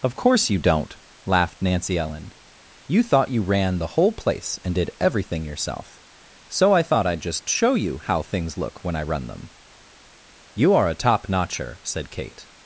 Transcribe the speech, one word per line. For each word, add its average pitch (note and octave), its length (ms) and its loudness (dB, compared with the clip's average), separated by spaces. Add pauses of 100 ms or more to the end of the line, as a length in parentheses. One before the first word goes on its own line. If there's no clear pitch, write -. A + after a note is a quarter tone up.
"Of B2+ 120 -2
course - 340 2
you G2 80 2
don't," D#2+ 400 2 (280)
laughed F2+ 360 0
Nancy F2+ 360 0
Ellen. D#2 360 -6 (540)
"You G3 160 2
thought C3+ 260 2
you A#2+ 140 0
ran F#2+ 340 2
the E2 100 -2
whole F#3 240 2
place - 520 -4
and F2+ 100 -2
did F2 260 0
everything G2+ 460 0
yourself, - 560 -8 (460)
so G3+ 260 4
I F3 100 6
thought A#2+ 220 2
I'd F2 160 0
just - 260 -6
show B3 280 2
you F2 240 -2
how E2+ 220 0
things E2+ 360 -4
look - 260 -6
when E2+ 120 -2
I D#2 80 -2
run D2 240 -4
them." G1+ 240 -14 (1040)
"You D3+ 180 4
are A#2 140 4
a D#2+ 80 0
top - 340 0
notcher," F2 540 -2
said - 260 -8
Kate. - 380 -12 (180)